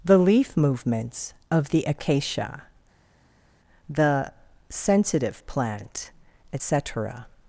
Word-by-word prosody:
The 195 Hz, +2 st, +8 dB
leaf 200 Hz, +8 st, +5 dB
movements 125 Hz, -5 st, -1 dB, 0.2 s
of 160 Hz, -3 st, +2 dB
the 160 Hz, 0 st, +3 dB
acacia, 145 Hz, -1 st, -2 dB, 1.2 s
the 145 Hz, -3 st, +2 dB, 0.4 s
sensitive 200 Hz, -9 st, +1 dB
plant, 110 Hz, -7 st, -5 dB, 0.4 s
et -, -, -5 dB
cetera. -, -, -3 dB
150 Hz, 90 wpm, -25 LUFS, 130-170 Hz, 1.2 s, The